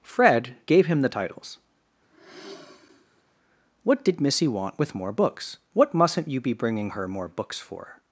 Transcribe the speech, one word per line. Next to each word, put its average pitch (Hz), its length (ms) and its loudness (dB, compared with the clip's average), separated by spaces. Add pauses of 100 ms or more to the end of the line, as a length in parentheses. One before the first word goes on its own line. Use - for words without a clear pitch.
Fred 135 540 2 (100)
gave 175 220 6
him 156 140 2
the 131 80 2
titles. - 480 -8 (2250)
"What 254 200 2
did 175 160 0
missy 143 280 2
want 98 300 -4
with 151 160 -2
more 98 180 -6
books? - 460 -2 (160)
What 277 200 4
mustn't 165 340 2
you 131 120 -4
be 120 140 -2
bringing 107 360 -4
her 95 180 -8
more 95 200 -8
books - 320 -10
for?" - 400 -16 (120)